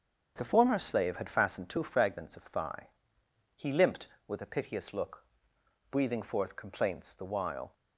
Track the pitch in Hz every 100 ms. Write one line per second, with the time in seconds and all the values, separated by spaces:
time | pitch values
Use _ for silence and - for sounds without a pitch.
0 | _ _ _ - 120 214 247 208 - 110
1 | 90 90 101 - 101 - 90 165 156 131
2 | 101 87 80 - - 95 80 - - _
3 | _ _ _ _ _ _ 143 139 175 92
4 | - _ - 104 101 - 131 104 - 101
5 | 90 - _ _ _ _ _ _ _ 139
6 | 131 117 - 107 92 - 101 - 104 78
7 | - - 92 101 90 67 65 _ _